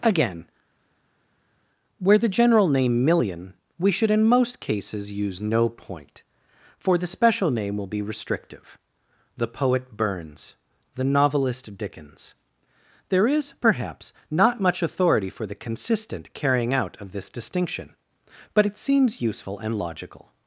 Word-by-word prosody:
Again, 125 - +1 1.5
where 200 +3 +6
the 230 - +1
general 225 -1 +5
name 130 -3 +2
million, 95 - 0 0.2
we 195 +3 +3
should 215 +3 +1
in 215 +1 +4
most 245 +2 +3
cases 100 0 -4
use 100 -2 -4
no 115 +2 +1
point, 90 -10 -15 0.5
for 185 -2 +2
the 180 - -3
special 195 -1 +3
name 105 -4 -2
will 100 - -5
be 105 +2 -4
restrictive: 105 +1 -6 0.6
"the 115 - -3
poet 130 0 -1
Burns," 95 -9 -5 0.4
"the 130 - -2
novelist 135 -6 +1
Dickens." 80 -7 -10 0.8
There 190 +4 +4
is, 290 0 0
perhaps, - - 0 0.2
not 210 +9 +3
much 185 -1 +1
authority 165 - +2
for 110 - -7
the 100 - -8
consistent 205 - -3
carrying 130 -3 +1
out 135 - -1
of 100 -3 -12
this 100 -1 -7
distinction; 175 +9 -4 0.6
but 210 -1 +5
it 205 0 -4
seems 270 - +2
useful 100 -3 -4
and 110 +1 -3
logical. 85 -5 -8
130 Hz, 140 wpm, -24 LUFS, -, 1.5 s, where